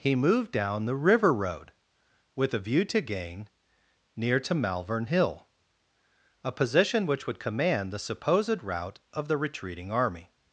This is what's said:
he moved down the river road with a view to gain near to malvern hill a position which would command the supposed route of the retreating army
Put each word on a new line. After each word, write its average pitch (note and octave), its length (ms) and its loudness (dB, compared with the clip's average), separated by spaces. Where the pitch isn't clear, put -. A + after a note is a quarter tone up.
he C3+ 140 2
moved G3 360 2
down G#2+ 340 0
the B2 100 -2
river F#3 360 4
road F#2 420 -2
with C3+ 200 0
a F#2+ 100 -2
view C#3 200 2
to G#3+ 160 0
gain G2 500 -8
near B2 240 2
to F3 160 -2
malvern G#2+ 500 -2
hill A#2 440 0
a C3 80 -4
position E3+ 520 2
which C#3 220 -2
would A#2+ 140 -6
command G#2+ 520 -2
the G#2 60 -6
supposed G3 640 0
route F2+ 380 -6
of D3 140 -6
the D3+ 100 0
retreating F#2+ 540 -6
army G#2+ 400 -2